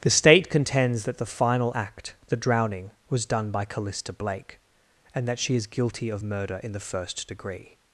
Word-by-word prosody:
The - - +3
State 160 +4 +9
contends 130 -6 +2
that 125 - -5
the 120 - -4
final 120 +3 +1
act, 110 -1 -7
the - - 0
drowning, 115 -5 0 0.2
was 125 -4 0
done 110 -3 -2
by 100 -1 -2
Callista 105 -2 -6
Blake, - - -8 0.5
and 130 -2 -3
that 120 0 -2
she 125 +1 +1
is 115 -4 -1
guilty 115 -1 -3
of 105 -1 -6
murder 100 -3 -5
in 120 - -8
the 105 - -8
first 95 -3 -6
degree." - - -12
115 Hz, 190 wpm, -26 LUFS, 105-125 Hz, 0.5 s, State